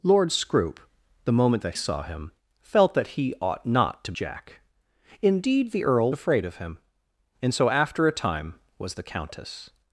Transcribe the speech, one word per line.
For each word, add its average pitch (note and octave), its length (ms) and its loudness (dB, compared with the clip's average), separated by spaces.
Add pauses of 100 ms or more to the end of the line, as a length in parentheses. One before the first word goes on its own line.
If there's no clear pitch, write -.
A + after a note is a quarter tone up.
Lord F#3 280 4
Scroope, - 480 -2 (460)
the B2 60 2
moment A#2+ 300 4
that E2+ 140 -6
saw D2 280 -4
him, D#2 300 -10 (280)
felt G3 340 4
that A#2+ 140 0
he C3 320 -4
ought F#2 240 -4
not A#2+ 400 0
to G2+ 80 -8
Jack. - 480 -10 (640)
Indeed A3 500 2
the F3+ 120 -2
Earl B2 280 4
afraid C#3 320 0
of F2 120 -10
him, E2+ 220 -12 (640)
and B2 140 -2
so A#2+ 160 2
after D3+ 360 0
a D#3 60 2
time D#2+ 460 -6 (180)
was F#2 180 -10
the F2 80 -10
Countess. - 680 -12 (220)